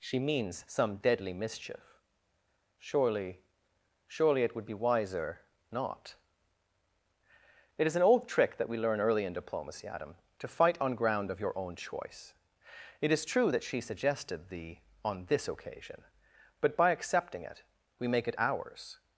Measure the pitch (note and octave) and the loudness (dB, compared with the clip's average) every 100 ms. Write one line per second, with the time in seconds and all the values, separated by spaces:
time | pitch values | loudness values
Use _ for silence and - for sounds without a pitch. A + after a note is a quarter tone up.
0 | - C3 C#3 D3 F#2+ - - - A#2 G2 | -2 -2 0 0 -2 -6 -6 0 0 2
1 | B2 A#2+ F#2+ F2+ A2+ - - - - _ | 2 2 -2 -4 -6 -6 -12 -14 -18 _
2 | _ _ _ _ _ _ _ _ - D3 | _ _ _ _ _ _ _ _ -2 2
3 | B2 G#2 F#2 F#2 _ _ _ _ _ _ | 4 2 -4 -10 _ _ _ _ _ _
4 | _ - D#3+ C3+ A#2 A#2 G#2+ G#2 A#2+ A#2 | _ 2 4 6 2 0 -8 -2 0 2
5 | G2+ F#2 D#2 E2 _ _ _ A#2 B2+ - | 0 -4 -4 -8 _ _ _ -6 -6 -8
6 | - - _ _ _ _ _ _ _ _ | -14 -20 _ _ _ _ _ _ _ _
7 | _ _ _ - _ _ _ - D#3 E3 | _ _ _ -20 _ _ _ 0 2 6
8 | F3+ B3 - - A#2+ - - A2+ A2+ G#2+ | 6 6 4 2 2 2 -4 0 0 2
9 | G#2+ G#2+ G2 F2+ - F2+ C#2+ - G2+ D#2 | 2 2 0 -6 -6 -8 -8 -12 -10 -10
10 | D2 E2+ _ _ B2 - E3+ F3 C3+ A2+ | -10 -14 _ _ -14 4 4 4 -2 0
11 | A2+ G#2+ G2 F#2 G2+ - F#2 E2 - - | 2 2 -2 -4 -4 -4 -8 -8 -8 -8
12 | - - - _ _ _ - - - - | -10 -14 -20 _ _ _ -20 -20 -20 -4
13 | D3+ D3+ - B3+ A3 B2+ - B2+ - G#2 | 2 2 2 2 4 2 0 -6 -4 0
14 | C3+ C#3 - E2 F2+ F2+ E2 E2+ _ _ | 0 0 -6 -8 -8 -10 -10 -14 _ _
15 | G#2+ F#2+ F2+ C#3+ - D#2 - - - - | -4 -4 0 0 0 -8 -10 -14 -14 -16
16 | - _ _ _ - _ D3+ D3+ F3 D#3+ | -18 _ _ _ -20 _ 0 4 4 2
17 | - F3+ - F2+ - - _ _ _ _ | 0 0 0 -10 -10 -14 _ _ _ _
18 | B2 A#2+ A#2 - A#2+ A#2+ - - - - | 0 2 0 0 0 0 -8 -14 -18 -18
19 | _ | _